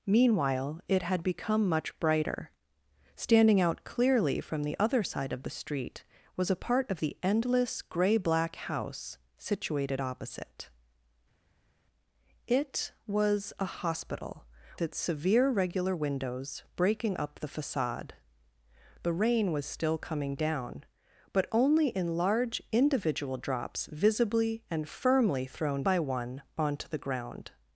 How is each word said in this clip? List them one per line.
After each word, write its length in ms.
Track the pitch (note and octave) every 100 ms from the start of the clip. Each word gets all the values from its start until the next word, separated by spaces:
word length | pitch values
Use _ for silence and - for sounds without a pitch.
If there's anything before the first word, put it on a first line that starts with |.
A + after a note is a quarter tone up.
Meanwhile 760 | - A3 B3+ G3+ C#3 C3 C#3 D#3+ -
it 160 | F#3+
had 200 | F3+ F#3
become 460 | F3+ F3+ - G#3+ G3+
much 280 | D#3+ - -
brighter. 520 | D#3+ D#3 D3+ - D#3 _ _ _ _ _ _
Standing 460 | - - A3+ A3 G3+
out 220 | F3 -
clearly 580 | - - B3+ B3+ D#3 C3
from 220 | - D3+
the 120 | D3 -
other 240 | A3 B3+
side 300 | F#3+ D3 C3+
of 100 | C#3
the 60 | -
street 540 | - - C#3+ B2 - - - _
was 140 | - F3+
a 60 |
part 340 | F3+ - B3+ C4
of 100 | F3
the 180 | D3+ -
endless 600 | F#3+ A3 B3 B3 B3 -
grey 360 | - E3+ F#3 A3
black 380 | F3 D#3+ E3
house 600 | - - C#3+ A2+ C3 - - _ _
situated 640 | - G3+ - D3 C#3 C3+
opposite, 680 | C3 B2+ B2+ - - - - _ _ _ _ _ _ _ _ _ _ _ _ _ _ _ _ _ -
it 440 | C4 D4 - - _ -
was 460 | G3+ G#3 G#3 - -
a 60 |
hospital, 800 | F#3 - E3+ D#3+ - - - D#3 - - - -
its 180 | E3 -
severe 520 | - D3+ E3+ A3+ C4+
regular 460 | A3 F#3 F3+ F#3 F3+
windows 680 | D3 C#3 B2+ B2+ C#3 - - -
breaking 400 | F#3 A3 G#3+ F#3+
up 220 | D3 -
the 80 | D3
facade. 680 | - - C#3+ B2 B2 C#3 - _ _ _ _ _ - - -
The 120 | F3
rain 380 | E3+ A3+ A#3 G3+
was 140 | D3+ -
still 320 | - D#3+ D#3+
coming 380 | - D3 C#3 C#3
down, 480 | D#3 D3 B2 D3 - _ _ _ _
but 160 | G3 -
only 380 | A3+ C4+ D#4 D4+
in 280 | G3 F3 E3
large 460 | F#3 A3 B3 - -
individual 640 | A3 C#4+ C4+ D#3+ C#3+ C3+ B2+
drops 520 | C3 B2 B2 - -
visibly 760 | D3+ G#3 G#3+ A3 A3+ A3+ A3 _
and 180 | D#3+ D#3
firmly 580 | - B3+ C4 A3 C3+ C3
thrown 360 | - D3+ C#3
by 180 | C#3 F#3
one 420 | C#3 B2+ A#2+ C3 - -
onto 300 | D3+ D3 -
the 100 | D3+
ground. 540 | C#3 B2+ A#2+ - - _ _